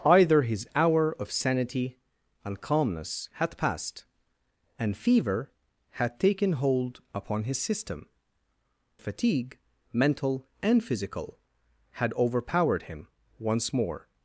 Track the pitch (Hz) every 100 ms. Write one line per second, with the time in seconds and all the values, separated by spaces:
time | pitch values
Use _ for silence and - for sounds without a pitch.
0 | 143 185 170 156 120 104 - 143 165 160
1 | 156 - 104 - 131 127 123 131 127 -
2 | _ _ _ _ 101 98 - 151 131 82
3 | 78 - - - 165 - 147 85 - -
4 | _ _ _ _ _ _ _ _ 110 98
5 | - 247 117 98 135 _ _ _ _ -
6 | 120 - 190 196 196 147 139 131 127 -
7 | _ 104 - 107 110 - - 214 - 76
8 | - _ _ _ _ _ _ _ _ _
9 | - 101 233 151 123 - _ _ _ 117
10 | 139 143 139 131 - _ 202 240 226 110
11 | 98 87 78 - _ _ _ _ _ -
12 | 117 120 120 120 - 175 160 92 - 78
13 | - _ _ _ 110 113 - 131 95 76
14 | _ _